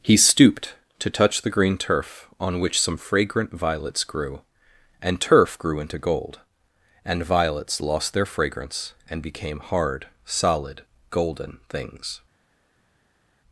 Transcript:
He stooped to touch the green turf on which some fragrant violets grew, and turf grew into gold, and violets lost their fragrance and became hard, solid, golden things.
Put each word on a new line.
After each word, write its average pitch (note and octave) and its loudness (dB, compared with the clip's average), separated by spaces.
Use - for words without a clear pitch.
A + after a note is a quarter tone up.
He G#2+ 6
stooped - 6
to - -4
touch - 2
the A2 -2
green F#2+ 2
turf - -4
on F2+ -2
which F2+ 0
some E2 -2
fragrant G2+ 0
violets D#2+ -4
grew, D2 -6
and F2+ -2
turf - 6
grew D#2 -2
into D2+ -8
gold, D#2 -4
and F2 -2
violets D#2+ 0
lost D2+ -2
their G2 0
fragrance - -6
and E2 -6
became D2+ -8
hard, C#2+ -4
solid, D2+ -2
golden E2 -4
things. - -10